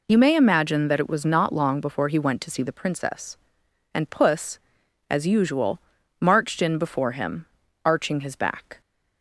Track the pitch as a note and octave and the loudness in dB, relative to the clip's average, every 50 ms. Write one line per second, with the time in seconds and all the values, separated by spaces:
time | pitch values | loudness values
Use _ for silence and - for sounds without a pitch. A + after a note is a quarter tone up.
0 | _ - G#3+ A3+ B3+ C#4+ D#4+ D#4+ C4+ G#3+ F3 D#3+ D#3 D#3 D#3 D3 D3+ D3 D3 C#3+ | _ 4 4 6 6 6 6 6 6 6 4 4 2 0 0 0 2 0 0 0
1 | D3 - D#3+ D3+ D3 D#3 D#3+ E3 F#3+ - D3+ D#3 D3 C3+ C3+ C#3+ C#3+ D3 - - | 0 -2 -4 -2 0 2 2 2 2 0 0 0 0 0 0 -2 -4 -6 -4 -2
2 | C#3+ C#3+ D3+ D#3 D3 C#3 B2+ - - - - - B2+ B2+ - - - F#3 E3+ - | -2 0 0 0 0 0 -2 -4 -8 -8 -6 -6 -6 -6 -8 -6 -6 -6 -6 -4
3 | - - - - - - - _ _ _ _ _ _ _ _ _ _ _ _ D#3+ | -6 -8 -8 -8 -14 -18 -18 _ _ _ _ _ _ _ _ _ _ _ _ -6
4 | D#3 _ - - D4 E3+ D3+ - - - - _ _ _ _ _ _ _ _ _ | -6 _ 0 2 2 2 2 0 -6 -14 -14 _ _ _ _ _ _ _ _ _
5 | _ _ - D3 D3 F3 G#3+ A3 F#3 D3+ C#3 C3+ A#2 G2 - - _ _ _ _ | _ _ -4 -2 0 0 2 2 0 0 0 -2 -2 -2 -2 -6 _ _ _ _
6 | _ _ _ _ E3+ F3 G3 A3 A3 - - - F3+ D#3+ D#3+ D#3 E3 - - C#3+ | _ _ _ _ 2 4 4 4 2 -2 -4 -2 -2 -2 0 -2 -4 -4 -4 -4
7 | C3 A#2+ A#2+ C#3 G#2 D#2+ - E3+ E3 _ _ _ _ _ _ _ _ E3 D#3+ D#3+ | -4 -2 -2 -4 -6 -6 -6 -10 -12 _ _ _ _ _ _ _ _ 0 0 0
8 | - - D3+ C#3+ C#3 C#3 C3 _ - D2+ - - _ _ - - _ _ _ _ | -2 -4 -4 -4 -4 -8 -6 _ -4 -4 -4 -6 _ _ -20 -20 _ _ _ _
9 | _ _ _ _ | _ _ _ _